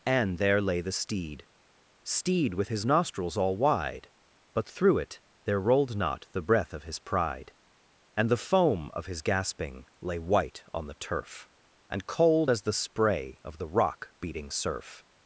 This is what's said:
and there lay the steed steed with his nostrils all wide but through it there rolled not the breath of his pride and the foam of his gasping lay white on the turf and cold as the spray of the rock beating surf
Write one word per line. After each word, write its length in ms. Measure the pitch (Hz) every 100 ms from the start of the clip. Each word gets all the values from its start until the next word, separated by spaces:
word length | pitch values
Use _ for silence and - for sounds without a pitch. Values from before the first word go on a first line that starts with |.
and 340 | - 131 101 87
there 220 | 98 101
lay 200 | 98 87
the 100 | 87
steed 560 | - - 104 80 71 - _ _ _ _ _
steed 520 | - - - 180 131
with 140 | 90 101
his 140 | 110
nostrils 540 | 113 151 175 - 87 101
all 200 | 95 95
wide 520 | 139 117 71 64 - _ _ _ _
but 120 | 113 -
through 300 | - 190 117
it 240 | 73 - _ _
there 160 | - 101
rolled 340 | 98 135 135
not 320 | 107 85 65 -
the 80 | 95
breath 320 | 80 110 -
of 100 | 82
his 120 | 80 -
pride 560 | - 95 82 67 - _ _ _ _ _ _ -
and 100 | 113
the 160 | 117
foam 460 | - 190 170 95 73
of 100 | -
his 160 | - 82
gasping 640 | - 95 95 - 78 65 - _
lay 180 | 90 85
white 460 | 82 98 76 - -
on 140 | - 73
the 80 |
turf 560 | 73 - 80 - - - _ _ _ _
and 200 | 101 -
cold 440 | - 165 160 151
as 140 | 117
the 100 | -
spray 680 | - - - 107 85 67 65
of 140 | - 78
the 100 | 82
rock 480 | 95 92 - - _
beating 320 | 87 76 71
surf 520 | - 92 64 - - _ _